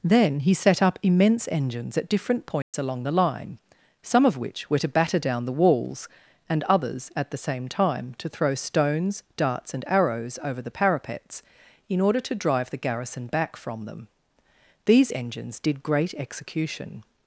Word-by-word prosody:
Then 185 -6 +5
he 185 +7 +4
set 190 0 +4
up 185 -1 +4
immense 200 +5 +5
engines 130 -7 -3
at - - -2
different 240 +4 0
points 150 -2 -5
along 130 -3 -4
the 140 +3 -3
line, 180 +1 0 0.4
some 245 +2 +5
of 255 - +4
which 120 - -8
were 145 - +3
to - - -1
batter 165 +4 +2
down 125 -4 -2
the 130 - -3
walls, 135 - +2 0.4
and 155 -2 0
others, 130 -9 0
at 145 - -3
the 140 - -6
same 130 -3 -5
time, 145 -6 -1
to 165 - -7
throw 145 -3 0
stones, 155 +8 0
darts, 125 0 -2
and 130 -2 -6
arrows 125 -11 +1
over 130 -3 -5
the - - -10
parapets, 195 -1 -1 0.5
in 185 -3 -1
order 205 +6 +3
to 255 0 -5
drive 135 -10 0
the - - -7
garrison 125 -1 -5
back 160 +4 -2
from 110 -2 -9
them. 110 0 -13 0.8
These 250 +5 +7
engines 120 -2 -7
did 145 -3 -2
great 155 +3 0
execution. 155 +3 -7
150 Hz, 175 wpm, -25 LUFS, 130-185 Hz, 0.8 s, These